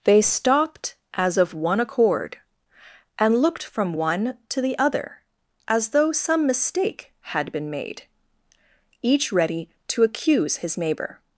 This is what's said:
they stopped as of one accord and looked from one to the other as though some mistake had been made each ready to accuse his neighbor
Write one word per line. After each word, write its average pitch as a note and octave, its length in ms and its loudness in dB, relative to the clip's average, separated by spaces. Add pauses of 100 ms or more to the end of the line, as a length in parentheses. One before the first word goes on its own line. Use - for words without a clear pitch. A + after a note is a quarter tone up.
they G#3 180 6
stopped - 720 0 (180)
as F#3 240 0
of F3+ 160 2
one E3 260 -2
accord A3+ 580 0 (800)
and A3 200 4
looked E4 240 0
from F#3 300 -4
one E3+ 460 -2 (120)
to - 120 -4
the B3+ 180 -2
other C4+ 380 -2 (500)
as A3+ 220 0
though D4+ 220 2
some D#4+ 360 0
mistake - 760 -4
had D3 300 -4
been D3+ 180 -4
made - 340 -10 (1000)
each C#4 280 2
ready E3 380 0 (200)
to - 140 2
accuse A3 540 2
his E3+ 220 -6
neighbor - 400 -4 (180)